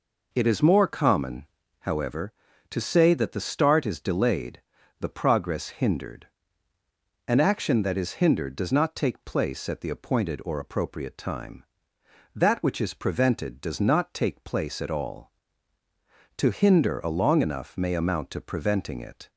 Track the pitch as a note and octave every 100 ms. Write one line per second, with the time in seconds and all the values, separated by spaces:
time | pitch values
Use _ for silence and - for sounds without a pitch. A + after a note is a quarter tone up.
0 | _ _ _ B2 A#2 G#2+ D#3 G3 G3 -
1 | C#3+ F#2 B1+ B1+ D2 _ _ _ - D#2
2 | C#2 D2 G#2 _ _ _ _ A#2+ - F3
3 | E3 D#3 A2 G#2 - - C#3+ D#3 A2+ E2
4 | - F2+ A#2+ E2+ B1 E2 _ _ _ _
5 | E2+ - C#3+ A2+ F2 D#2 - - A#2+ D2+
6 | B1 A1+ - _ _ _ _ _ _ _
7 | _ _ - B2 E3+ G#3 - A#2+ F#2+ F#2
8 | F2 - F3 G#2 C#2 C2+ F2+ C#3 D#3+ -
9 | C#3 - - D#3 F2 C2 - E2 E2+ C#2+
10 | - B2 F2 D2 E2+ D2 C#2+ A2 E2+ E2
11 | C2 - - C2+ A1+ B1 _ _ _ _
12 | _ _ _ - F3+ A3+ C#3 - G2+ -
13 | - E2 C3 A#2 C#2 B1+ E2+ D2 G#2 D#3+
14 | - - G#2 - - G#2+ D2+ - D2 D2+
15 | B1 G1+ A1+ _ _ _ _ _ _ _
16 | _ _ _ - B2+ - G3+ F3+ A2+ B1
17 | E2 E2 A2+ E3 F2+ C#2 - - F2+ E2+
18 | F2 E2+ C#2+ D2+ - F2 D2+ G#2 - B1+
19 | A1 - -